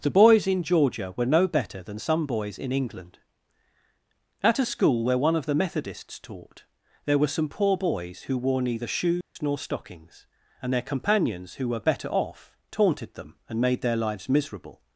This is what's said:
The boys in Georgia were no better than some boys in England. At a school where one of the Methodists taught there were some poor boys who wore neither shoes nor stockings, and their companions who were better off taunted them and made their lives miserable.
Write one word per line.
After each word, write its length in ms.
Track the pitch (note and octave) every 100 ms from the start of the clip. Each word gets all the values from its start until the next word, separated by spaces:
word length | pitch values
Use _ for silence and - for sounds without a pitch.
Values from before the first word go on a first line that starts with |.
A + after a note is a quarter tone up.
The 100 | D3
boys 360 | D#3 A3 A3+ F3+
in 160 | F#3+
Georgia 500 | - E3+ C#3 - F#2
were 120 | F2+ B2
no 200 | D#3+ F#3
better 360 | D3+ A2+ F#2+
than 160 | F2+ G#2+
some 280 | - E3
boys 320 | C#3+ A2+ G#2 G2
in 140 | B2+
England. 480 | C3+ B2 G2+ F2+ _ _ _ _ _ _ _ _ _ _ _ _ _
At 160 | G#3+ A#3
a 80 |
school 380 | B3 - F3+ A#2
where 140 | A#2 B2+
one 180 | D3+
of 100 | E3
the 140 | C#3+ C#3+
Methodists 640 | F#3 E3+ G#2+ F#2 - -
taught 460 | - F#2+ - - _ _ _ _ -
there 100 | C#3+
were 160 | C#3+
some 160 | - D#3
poor 280 | - G3+ F#3+
boys 460 | F#3 G2 F2 F2+
who 140 | - B2+
wore 240 | B2+ C3
neither 240 | B2 A#2
shoes 540 | A#2 - F3 F3 - -
nor 160 | D3 C#3+
stockings, 680 | - B2 - E2+ D#2+ - _ _ _ _
and 100 | B2+
their 120 | B2+
companions 720 | - - - G#3 C#3+ F2+ F#2
who 140 | - B2
were 100 | A#2
better 300 | D#3 C3+ -
off 460 | G3 F#2+ - - _ _
taunted 460 | - G3+ - -
them 220 | - E2+ - _
and 100 | A2+
made 220 | B2+ B2+
their 160 | B2 A2+
lives 320 | A2 G#2+ -
miserable. 540 | C3+ - F#2+ D2+ - _